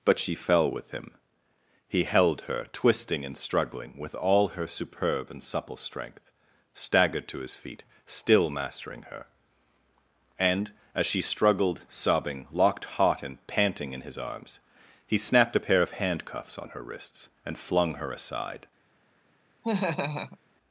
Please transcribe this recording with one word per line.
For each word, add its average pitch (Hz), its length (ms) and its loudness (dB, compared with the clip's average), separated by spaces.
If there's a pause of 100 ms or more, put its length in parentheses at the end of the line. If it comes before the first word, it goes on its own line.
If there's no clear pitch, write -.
But 98 160 4
she 85 160 -2
fell 82 340 4
with 60 220 -8
him; - 200 -10 (760)
he 90 180 0
held 90 380 4
her 60 300 -4
twisting 85 500 2
and 69 140 -10
struggling 69 640 -4
with 73 160 -8
all 95 340 4
her 85 160 -6
superb 78 640 -4
and 69 140 -10
supple - 340 -6
strength; - 540 -12 (420)
staggered 78 540 2
to 71 120 -8
his 65 140 -8
feet, - 300 -14 (240)
still 95 420 4
mastering 67 540 -6
her; - 240 -14 (1120)
and, 92 320 2 (240)
as 92 100 2
she 95 160 -2
struggled, 98 640 2
sobbing, 73 640 0
locked 92 340 2
hot 90 360 2
and 67 240 -12
panting 92 480 -2
in 65 80 -10
his 131 160 -12
arms, 113 420 -10 (460)
he 107 140 2
snapped 120 360 4
a - 120 2
pair 92 160 6
of - 80 -2
handcuffs 85 680 -4
on - 120 -12
her - 120 -12
wrists - 480 -14 (160)
and 82 100 -6
flung 87 380 2
her 67 180 -6
aside. 53 540 -8 (2000)